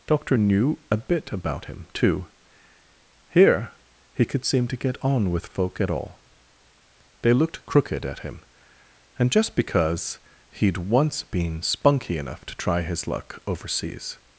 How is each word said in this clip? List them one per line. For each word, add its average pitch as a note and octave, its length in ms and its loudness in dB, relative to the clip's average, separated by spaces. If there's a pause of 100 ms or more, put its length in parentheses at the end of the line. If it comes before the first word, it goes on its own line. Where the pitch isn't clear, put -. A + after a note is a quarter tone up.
Doctor D3 300 2
knew G#2+ 440 4 (120)
a A2 60 2
bit D#3+ 340 -4
about D#2+ 340 -6
him, - 280 -12
too. E2+ 340 2 (1000)
Here, A#2+ 440 4 (420)
he A#2+ 120 2
could - 200 -6
seem B2 220 0
to A#2+ 100 -6
get - 260 -4
on B2 280 2
with E2+ 140 -2
folk - 360 -4
at F#2 80 0
all. - 300 -6 (1000)
They A#2 120 4
looked C#3+ 320 0
crooked C#2+ 400 0
at C2+ 140 -8
him, - 260 -12 (720)
and B2+ 140 2
just G#3+ 240 2
because E2+ 640 0 (320)
he'd G2 260 2
once A#2 460 0
been E2+ 380 -4
spunky C3+ 560 0
enough C#2 280 -8
to - 100 -14
try F2 260 0
his E2+ 260 -4
luck - 380 -8
overseas. - 760 -8 (180)